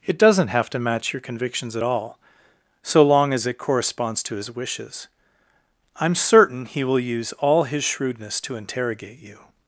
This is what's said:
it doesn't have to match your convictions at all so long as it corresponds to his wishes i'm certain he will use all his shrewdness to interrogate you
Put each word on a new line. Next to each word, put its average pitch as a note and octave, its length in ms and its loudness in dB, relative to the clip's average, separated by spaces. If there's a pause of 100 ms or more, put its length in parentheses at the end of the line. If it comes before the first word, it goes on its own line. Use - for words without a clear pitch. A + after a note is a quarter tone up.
it F3 120 -2
doesn't G3 300 6
have A#2+ 240 0
to B2+ 80 -6
match A#2 340 -2
your C3 80 -10
convictions A#2+ 540 -8
at A2+ 80 -4
all A#2 380 -4 (640)
so D#3 200 6
long C#3+ 300 6
as A#2+ 140 -2
it B2 120 -6
corresponds A#2+ 640 -4
to - 120 -8
his G#2+ 200 -10
wishes - 540 -10 (880)
i'm E3 160 0
certain B2+ 520 4
he C#3 180 -4
will C3 160 2
use A#2+ 380 -4
all D3 260 4
his C3+ 180 -6
shrewdness A#2 580 -6
to - 140 -10
interrogate A2 640 -8
you G2+ 200 -20 (280)